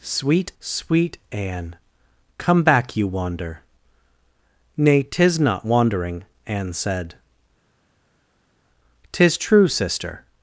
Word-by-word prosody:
"Sweet 145 - 0
"Sweet 170 +1 -1
Anne 90 -4 -8 0.6
come 175 -1 +2
back 125 -8 +3
you 105 -2 0
wander!" 90 -3 -7 1.1
"Nay, 145 -2 +4
'tis 175 +5 +2
not 145 -6 0
wandering," 100 -7 0 0.2
Anne 100 -4 -5
said. 90 -2 -4 2.0
"'Tis 175 -2 +4
true, 205 -4 +5
sister. - - -3
110 Hz, 90 wpm, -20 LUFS, -, 2.0 s, true